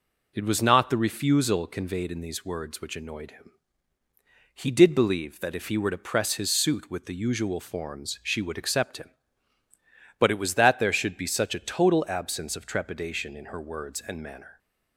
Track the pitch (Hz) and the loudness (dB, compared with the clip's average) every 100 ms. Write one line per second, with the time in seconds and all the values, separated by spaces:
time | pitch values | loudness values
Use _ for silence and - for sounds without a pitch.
0 | _ _ _ - 104 101 117 127 - 117 | _ _ _ -4 0 2 6 6 6 0
1 | 110 - 143 143 117 92 85 - 92 92 | 0 0 4 4 4 0 0 -6 -4 -4
2 | 90 85 85 80 95 85 78 - 80 82 | -4 -6 -8 -8 -6 -6 -6 -10 -10 -10
3 | 80 78 76 - - _ _ _ _ _ | -10 -12 -12 -18 -20 _ _ _ _ _
4 | _ _ _ _ _ - 143 123 170 143 | _ _ _ _ _ -6 -4 6 8 8
5 | 110 90 76 - 90 85 - 107 101 90 | 2 2 -4 -8 -8 -8 -4 -2 -2 -4
6 | - 113 107 - 101 - - 113 - 90 | -2 0 0 -2 0 0 0 -2 -4 -8
7 | - 90 113 113 107 87 - 90 76 71 | -8 -4 -2 -2 -2 -4 -6 -8 -8 -10
8 | 71 - - - 90 82 - 135 123 - | -10 -8 -4 -4 -4 -6 -2 -2 -2 -6
9 | - _ _ _ _ _ _ _ _ - | -18 _ _ _ _ _ _ _ _ -20
10 | - _ 110 104 95 92 120 - 107 - | -20 _ 2 4 0 6 6 6 2 2
11 | 107 90 87 - 107 110 - - 180 165 | -2 -4 -4 -2 -2 -2 -8 2 4 4
12 | 156 92 82 - 78 - - 101 85 82 | 0 -4 -4 -8 -6 -10 -4 -4 -4 -6
13 | 82 82 90 73 73 87 78 78 71 69 | -6 -6 -8 -12 -10 -10 -8 -8 -8 -10
14 | - 87 73 67 - - _ _ _ | -10 -10 -10 -14 -20 -20 _ _ _